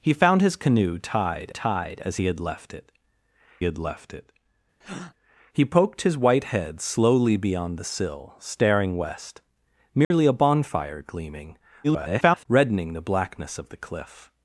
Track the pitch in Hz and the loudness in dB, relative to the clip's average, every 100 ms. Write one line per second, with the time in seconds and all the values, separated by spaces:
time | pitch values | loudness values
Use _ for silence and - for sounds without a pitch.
0 | 160 147 180 190 196 - 143 117 92 87 | 0 2 4 4 2 2 2 4 2 -2
1 | - 110 92 78 - - 117 95 82 - | -4 -2 -2 -6 -10 -6 -4 -2 -6 -8
2 | 101 90 92 85 82 80 - - _ _ | -6 -2 -2 -2 -6 -8 -14 -18 _ _
3 | _ _ _ _ _ _ 87 80 78 69 | _ _ _ _ _ _ -4 -4 -8 -8
4 | - 69 _ _ _ _ _ _ - 185 | -14 -18 _ _ _ _ _ _ -16 -14
5 | 175 _ _ _ _ - 135 175 202 - | -14 _ _ _ _ -2 4 4 2 0
6 | 190 147 123 131 - 104 78 80 - - | -2 2 4 4 0 -4 -4 -8 -6 2
7 | 113 127 120 104 101 90 87 85 85 - | 4 4 4 2 0 -2 -4 -8 -10 -6
8 | 92 71 67 _ - - 107 101 95 90 | -6 -8 -16 _ -16 2 4 4 2 -2
9 | 80 - - - _ _ _ _ _ 135 | -6 -8 -16 -20 _ _ _ _ _ 0
10 | 151 165 151 123 143 147 143 82 71 76 | 2 4 4 4 2 2 0 -4 -6 -10
11 | - 85 80 73 76 - _ - 147 156 | -10 -10 -10 -12 -16 -20 _ -6 -2 -2
12 | - 101 175 175 - 123 123 98 82 82 | -2 2 4 2 2 2 4 0 -4 -8
13 | 82 95 92 - 73 - 67 - - 82 | -2 -2 -2 -8 -12 -12 -14 -18 -12 -12
14 | 67 - - _ | -12 -20 -20 _